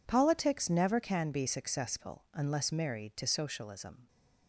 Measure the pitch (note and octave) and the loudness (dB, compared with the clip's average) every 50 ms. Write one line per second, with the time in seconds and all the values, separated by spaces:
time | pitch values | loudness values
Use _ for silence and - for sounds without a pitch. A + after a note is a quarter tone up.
0 | _ - A3+ B3 C#4 D#4 E4 D#4+ - D4+ C#4 - - - E3+ E3+ F3+ F#3+ A3 A#3+ | _ 4 4 6 6 6 4 4 2 0 2 2 0 2 4 4 4 4 2 0
1 | - - G3 F3 D#3+ D#3 C3+ C#3+ C3 B2 - C3+ - - - D3 B2+ - - - | 0 0 0 0 0 0 0 0 -2 0 -2 -4 -6 -4 -4 -4 -2 -4 -6 -8
2 | - F2 - - _ _ - D#3+ C#3+ C#3+ D3 D3 C3+ - D#3+ D#3+ D#3+ D3 A#2+ G#2+ | -8 -12 -12 -12 _ _ -6 -4 -2 0 0 0 -2 -2 -2 -2 -2 -2 -4 -6
3 | G#2+ G#2+ _ - B2+ A2+ - - D3+ C#3 - - A#2 G#2 G2+ G2 - F2+ - A#2+ | -8 -10 _ -6 -2 -2 0 -2 -2 -4 -6 -8 -8 -10 -10 -12 -12 -14 -14 -16
4 | B2 _ _ _ _ _ _ _ _ | -20 _ _ _ _ _ _ _ _